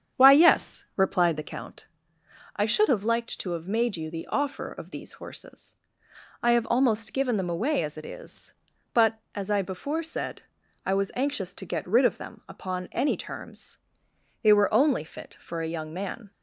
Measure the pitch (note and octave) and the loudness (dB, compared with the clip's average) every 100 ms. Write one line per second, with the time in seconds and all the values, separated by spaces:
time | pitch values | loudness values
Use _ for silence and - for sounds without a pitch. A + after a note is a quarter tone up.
0 | _ - C4 C#4+ E4+ - - - - - | _ 6 8 10 6 6 0 -4 -8 0
1 | F#3+ - F3 D#3+ - D3+ A#2+ - - _ | 0 2 2 0 -6 -8 -10 -14 -20 _
2 | _ _ _ - - - G#3+ - G#4+ G#3 | _ _ _ -20 -14 -2 0 2 4 2
3 | G#3 A#3 A#3 - F#3 E3+ E3+ A3 A#3+ F#3 | 2 0 -2 -8 -4 -4 -2 0 0 0
4 | D#3 D#3+ - B3+ C#4+ - - - E3 - | -4 -6 -2 -2 -2 -4 -8 -8 -8 -8
5 | - - F3 - - - - - _ _ | -8 -10 -8 -8 -8 -6 -6 -8 _ _
6 | _ - - - A#3+ A#3+ A3+ B3 C4+ G#3+ | _ -20 -20 -2 2 2 2 2 4 2
7 | - C4 C4 G#3+ F3+ E3+ B3+ C#4+ D3+ D3+ | -2 -2 0 0 0 -2 0 0 -2 -4
8 | - F2 E2+ - - _ _ _ _ - | -8 -8 -8 -8 -10 _ _ _ _ 2
9 | A3+ A3 _ G#3 G3 G#3 F#3 F#3 C#4+ D#4+ | 2 0 _ -8 -2 -2 -2 -6 -4 -4
10 | D#4 - C3+ B2 _ _ _ _ - G3 | -2 -6 -6 -10 _ _ _ _ -2 0
11 | G3 - C#4 - F3+ - F3 E3+ - A3 | 0 -2 -2 -2 -4 -6 -4 -4 2 4
12 | C4 - F#2+ - - - F#3 F3+ F#3 - | 4 0 -10 -10 -16 -10 -4 -4 -4 -2
13 | C#4+ G#3 - B2+ F2 - - - _ _ | 0 0 -4 -10 -10 -8 -8 -8 _ _
14 | _ _ _ _ G#3+ G#3 G3+ A3+ D4+ F3+ | _ _ _ _ 4 4 4 4 4 0
15 | D#3 - - - - E3 E3 E3 D#3 E3 | -6 -12 -12 -16 -8 -6 -4 -4 -6 -6
16 | F#3+ - G3 _ | -6 -8 -12 _